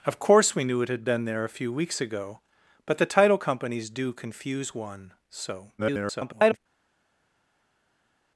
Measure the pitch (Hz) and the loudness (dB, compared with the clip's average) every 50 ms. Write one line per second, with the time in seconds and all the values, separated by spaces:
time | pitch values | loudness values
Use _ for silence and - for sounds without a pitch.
0 | - 147 - _ - - 202 214 208 - - 170 135 127 123 123 120 123 127 117 | -2 -4 -4 _ 6 8 8 8 8 4 0 -2 -2 0 0 0 0 -2 -2 -4
1 | 110 127 120 117 117 113 110 110 113 110 - - 135 120 120 143 175 170 - - | 0 0 0 0 0 -4 -4 -4 -4 -6 -6 -8 -8 -6 -4 -4 -4 -4 -4 -6
2 | 143 110 107 101 98 98 104 - _ _ _ _ _ _ _ _ _ - 151 - | -6 -4 -4 -8 -8 -10 -14 -18 _ _ _ _ _ _ _ _ _ -4 0 0
3 | 175 - - 196 202 208 202 190 - 156 135 120 - 120 120 117 113 110 110 127 | 0 4 6 6 6 6 4 2 2 -4 -4 -4 -4 -6 -6 -6 -8 -8 -6 -6
4 | 131 127 120 - - 117 107 - - 139 135 139 135 131 - 120 107 104 98 98 | -6 -6 -6 -8 -12 -14 -14 -10 -8 -8 -6 -6 -6 -8 -10 -10 -10 -10 -12 -16
5 | 95 92 _ _ _ _ - - - - 101 95 98 107 _ - 104 - - 101 | -18 -20 _ _ _ _ -14 -12 -10 -10 -10 -12 -12 -20 _ -2 -2 0 0 0
6 | 101 101 - 120 131 123 - 208 214 220 220 - _ _ _ _ _ _ _ _ | -2 -2 -4 -4 -8 -8 0 4 4 4 4 0 _ _ _ _ _ _ _ _
7 | _ _ _ _ _ _ _ _ _ _ _ _ _ _ _ _ _ _ _ _ | _ _ _ _ _ _ _ _ _ _ _ _ _ _ _ _ _ _ _ _
8 | _ _ _ _ _ _ _ | _ _ _ _ _ _ _